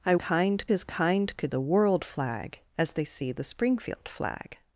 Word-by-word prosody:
I 180 -1 +6
kind 180 +4 +2
his 205 -5 +2
kind 185 +4 +1
could 150 - -4
the 130 -2 -2
World 185 +4 +4
Flag 135 +1 -5 0.2
as 165 0 +1
they 155 - -1
see 135 -3 -5
the - - -6
Springfield 240 - -1
Flag. - - -7
170 Hz, 175 wpm, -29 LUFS, 145-200 Hz, 0.2 s, I